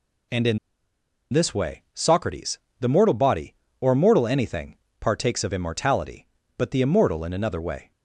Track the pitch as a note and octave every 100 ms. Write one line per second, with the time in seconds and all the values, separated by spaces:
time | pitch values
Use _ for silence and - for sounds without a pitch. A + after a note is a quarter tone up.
0 | _ _ _ A#2+ A#2+ A2 _ _ _ _
1 | _ _ _ C#3 E3 G#2 E2 C2+ _ -
2 | - E3+ G2 - - - _ _ B2 D3+
3 | G#3+ A#2 C3+ F#2 C#2+ _ _ _ C3 C3
4 | F#3+ G3+ A2 C3 A2 E2 D2 - _ _
5 | A2+ G#2 B2 - G2 F#2+ E2+ E2 C3+ A#2
6 | C#2+ A#1 _ _ _ - B2+ C3 B2+ G3
7 | D3 D#2+ E2 F#2 G#2+ E2+ E2+ C2+ - _